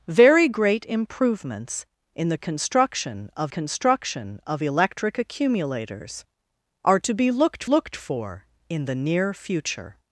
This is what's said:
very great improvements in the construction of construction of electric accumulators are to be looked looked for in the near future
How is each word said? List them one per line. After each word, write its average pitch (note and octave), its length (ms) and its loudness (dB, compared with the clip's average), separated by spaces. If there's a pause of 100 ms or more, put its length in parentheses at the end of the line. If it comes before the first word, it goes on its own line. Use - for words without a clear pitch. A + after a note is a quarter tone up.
very C#4 420 8
great A3 360 0
improvements G#3+ 1000 -4 (300)
in E3 140 -2
the D#3+ 80 0
construction D3+ 1000 -2
of D3+ 160 -4
construction D3 1000 -2
of D3+ 160 -4
electric E3+ 560 0
accumulators D3+ 1040 -4 (600)
are F#3+ 160 4
to B3 120 -2
be B3 200 2
looked C#4+ 320 0
looked D4 340 0
for G#2 480 -8 (240)
in D3+ 160 -4
the C3 100 -2
near E3+ 380 0
future - 640 -6 (140)